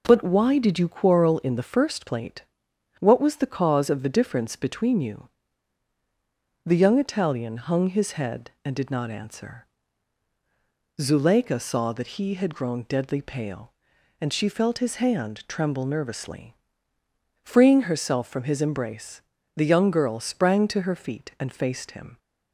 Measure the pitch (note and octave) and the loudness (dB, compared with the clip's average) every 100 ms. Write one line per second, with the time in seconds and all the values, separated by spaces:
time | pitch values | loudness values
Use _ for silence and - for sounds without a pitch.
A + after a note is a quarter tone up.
0 | - A#3+ F3+ F#3+ A#3+ C#4+ A3+ E3+ E3+ - | 6 4 6 2 4 2 2 2 -2 2
1 | F#3+ F3 E3 D#3+ C3 A#2+ - A#3+ D#4 - | 4 6 4 2 -2 -4 -2 0 0 -4
2 | - A#2+ A2+ - _ _ _ _ _ _ | -8 -8 -8 -16 _ _ _ _ _ _
3 | F#3 B3 D4 - B3+ - E3+ D3 D3 C#3 | 4 4 4 0 -6 0 2 2 2 -2
4 | C3+ G#3 B3 C3 A2+ - C3 - A#3 A3+ | 0 0 0 -2 -4 -6 -6 -2 -2 0
5 | B2 G#2 - _ _ _ _ _ _ _ | -2 -8 -18 _ _ _ _ _ _ _
6 | _ _ _ _ _ _ E3 E3+ F#3+ B3+ | _ _ _ _ _ _ 0 4 6 4
7 | C#4 G#3+ E3+ B2 A#2 A#2 D#3 E3+ F#3 G3 | 0 0 0 0 -6 -8 -2 0 0 0
8 | G3 - B2+ B2 A#2 _ C#3+ C3 C3 C3 | -2 -4 -6 -6 -12 _ -6 -4 -4 -4
9 | A#2 G#2 G#2 - - A#2+ _ _ _ _ | -6 -10 -12 -14 -16 -18 _ _ _ _
10 | _ _ _ _ _ _ _ _ _ - | _ _ _ _ _ _ _ _ _ -8
11 | C3+ D3 D3+ A3 B3 B2 - B2 A#2 A#2 | 0 2 4 2 2 -6 -2 -2 -2 -4
12 | B2 - G3 F#3 F#3+ - B2 A#2+ A2 C3+ | -8 -6 -6 -4 -6 -4 -6 -6 -4 -4
13 | C3 C#3+ - C3 G#2+ F#2+ A2 _ _ _ | -2 -6 -6 -8 -8 -10 -16 _ _ _
14 | _ _ D3+ - G#3 - A#3 A#3+ B3 - | _ _ -6 -2 -4 0 -2 0 -4 0
15 | B3 G#3 G#2+ G#2+ - - D3+ C3 C3 D3+ | 0 0 -4 -10 -12 -4 -2 -2 -4 -4
16 | C3 G#2+ - F2 A#2 _ _ _ _ _ | -4 -8 -12 -14 -16 _ _ _ _ _
17 | _ _ _ _ - B3 C4 C4+ G3 D#3 | _ _ _ _ 2 6 8 6 2 -4
18 | - B2+ A#2 C3+ B2 C#3+ D3+ C3+ A2+ A2 | -2 -2 -2 -6 -4 -2 -2 -2 -6 -8
19 | - - _ _ _ - D3+ E3+ G3 E3 | -16 -20 _ _ _ -4 2 4 4 2
20 | C3+ A2+ - - F#3 G3 G#3 G#3 F#3 F3 | 0 -4 -10 0 2 4 0 -2 -4 -6
21 | - A#2+ - _ C3 - C3 B2+ - - | -8 -10 -14 _ -10 -4 -4 -4 -12 -16
22 | B2 A#2+ _ _ _ | -18 -20 _ _ _